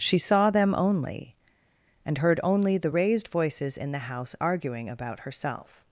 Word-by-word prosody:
She 185 - +4
saw 200 +4 +5
them 205 -2 +4
only, 170 - -1 0.7
and 150 -3 -3
heard 170 +2 +3
only 195 +1 +2
the 165 -4 -2
raised 205 +8 +1
voices 150 -5 -1
in 140 +1 -7
the 140 - -4
house 125 -1 -8
arguing 140 -10 -3
about 120 -1 -9
herself. - - -7
165 Hz, 160 wpm, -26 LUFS, 135-195 Hz, 0.7 s, saw